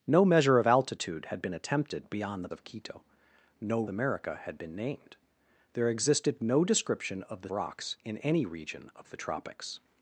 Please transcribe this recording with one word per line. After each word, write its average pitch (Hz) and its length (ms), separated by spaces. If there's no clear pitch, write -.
No 170 180
measure 151 320
of 117 80
altitude 117 600
had 92 160
been 92 120
attempted 113 560
beyond 101 340
the 90 80
of - 140
Quito; - 380
no 113 260
America 98 500
had 78 200
been 80 180
named; 123 400
there 117 160
existed 127 540
no 131 240
description 104 580
of 101 160
the 92 100
rocks - 560
in 110 140
any 151 260
region 78 500
of - 140
the - 80
tropics. - 640